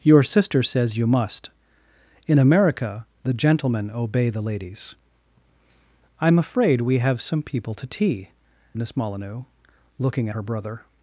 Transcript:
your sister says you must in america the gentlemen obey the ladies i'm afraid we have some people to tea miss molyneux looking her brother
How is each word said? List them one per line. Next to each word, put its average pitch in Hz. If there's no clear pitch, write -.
your 151
sister 143
says 120
you 113
must 120
in 151
america 131
the 131
gentlemen 120
obey 120
the 110
ladies 101
i'm 170
afraid 165
we 127
have 123
some 156
people 117
to -
tea 123
miss 113
molyneux 104
looking 123
her 107
brother 110